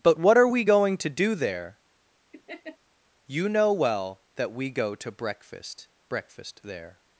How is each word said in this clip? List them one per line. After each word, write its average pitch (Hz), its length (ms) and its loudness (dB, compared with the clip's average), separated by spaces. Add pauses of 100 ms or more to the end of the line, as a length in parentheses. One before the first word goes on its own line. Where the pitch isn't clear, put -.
"But 160 160 4
what 202 200 6
are 247 100 6
we 240 180 0
going 202 360 4
to 165 120 -6
do 196 260 -2
there?" 95 440 -6 (1500)
"You 170 240 -4
know 214 240 2
well 104 500 -2 (120)
that 113 160 -4
we 131 180 -8
go 110 260 -4
to 113 160 -12
breakfast - 760 -12 (200)
breakfast - 560 -12
there." 90 380 -14 (180)